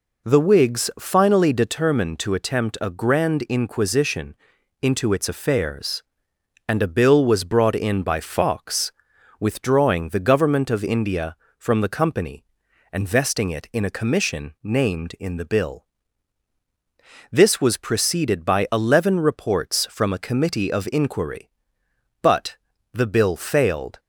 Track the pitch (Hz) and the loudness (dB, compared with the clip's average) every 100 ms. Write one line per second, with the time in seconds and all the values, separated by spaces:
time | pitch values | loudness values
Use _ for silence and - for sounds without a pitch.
0 | _ _ 113 143 160 202 127 120 - - | _ _ 2 2 6 6 4 0 -6 -8
1 | - 185 196 202 170 120 113 - 160 135 | 0 2 4 4 4 2 -2 0 0 0
2 | 85 80 107 95 - 127 113 - 104 90 | -2 -4 -4 -4 -2 -2 -2 -4 -8 -2
3 | 113 143 165 156 - 123 117 - 101 120 | 0 2 2 -2 -2 -2 -2 -2 0 2
4 | 147 - 73 - _ _ _ _ 131 131 | 0 -4 -10 -16 _ _ _ _ -2 0
5 | 117 95 - 85 - 131 78 69 - - | 0 -2 -2 -4 -2 0 -2 -6 -8 -10
6 | _ _ _ _ _ _ - 107 98 82 | _ _ _ _ _ _ -4 -2 0 2
7 | 127 147 127 104 90 117 110 104 104 101 | 4 6 4 0 2 2 2 0 -2 -2
8 | 87 80 - - 175 80 - - - _ | -2 -4 -4 -2 0 -2 -6 -6 -6 _
9 | _ _ _ _ 107 - 123 135 143 87 | _ _ _ _ -4 -4 0 4 4 0
10 | 82 98 92 135 156 143 135 110 101 113 | -2 -2 2 2 2 0 0 -2 0 -2
11 | 104 90 80 - _ _ - 110 101 - | -2 -4 -6 -10 _ _ -2 0 0 0
12 | 160 123 80 69 _ _ _ _ _ 95 | -2 -2 -8 -10 _ _ _ _ _ -6
13 | 95 117 135 - 95 76 - 117 98 - | 0 0 0 -2 -4 -6 -6 -4 -4 -4
14 | 113 175 - 78 73 - 104 123 123 85 | -2 -2 -2 -6 -12 -12 -4 0 0 -2
15 | 82 - 95 87 85 107 80 65 _ _ | -8 -8 -8 -8 -2 -2 -2 -8 _ _
16 | _ _ _ _ _ _ _ _ _ _ | _ _ _ _ _ _ _ _ _ _
17 | _ - - 117 214 - 127 - - 113 | _ -20 -4 4 4 6 0 0 -4 -2
18 | - 170 139 90 82 95 107 113 113 147 | 0 0 0 -2 0 0 0 -2 2 2
19 | 185 185 151 - - 92 - - - - | 2 0 0 -2 -2 -2 -2 -4 -6 -2
20 | 104 92 - 120 165 127 95 101 98 151 | -2 -2 -4 -2 -2 -2 -2 -2 -2 -2
21 | 139 - 78 60 - _ _ _ _ _ | -2 -2 -6 -8 -16 _ _ _ _ _
22 | _ _ 160 98 - - _ _ _ 110 | _ _ 2 2 -2 -18 _ _ _ -4
23 | 120 113 101 82 - 151 120 76 64 - | 0 2 2 0 -2 0 2 -2 -8 -14